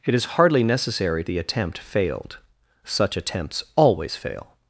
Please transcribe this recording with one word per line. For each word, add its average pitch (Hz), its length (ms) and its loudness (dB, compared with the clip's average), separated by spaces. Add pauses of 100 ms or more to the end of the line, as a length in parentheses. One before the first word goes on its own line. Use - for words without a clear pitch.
It 117 100 2
is 120 200 -2
hardly 156 280 6
necessary 92 640 0
the 90 120 -2
attempt 87 400 -4
failed. 82 600 -4 (460)
Such - 320 -2
attempts - 480 -6 (120)
always 104 400 4
fail. - 400 -12 (140)